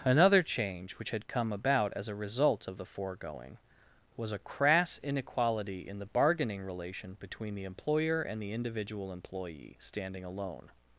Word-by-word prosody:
Another 175 +9 +9
change 95 - -2
which - - -7
had 110 -1 -4
come 115 -3 -1
about 105 +1 +2
as 100 +2 -5
a 105 - -5
result 110 +3 +1
of 95 - -10
the 95 - -8
foregoing 85 -10 -8 0.6
was 110 -2 -5
a 105 - -2
crass 155 - +5
inequality 115 -8 -1
in 100 +1 -9
the 100 - -7
bargaining 125 - +3
relation 95 +1 -8
between 105 +2 -8
the 95 -1 -7
employer 155 - +1
and 110 -6 -5
the 100 +1 -6
individual 110 -4 -4
employee 90 -4 -9
standing 95 -2 -6
alone. 90 -5 -8
105 Hz, 160 wpm, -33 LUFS, 95-125 Hz, 0.6 s, Another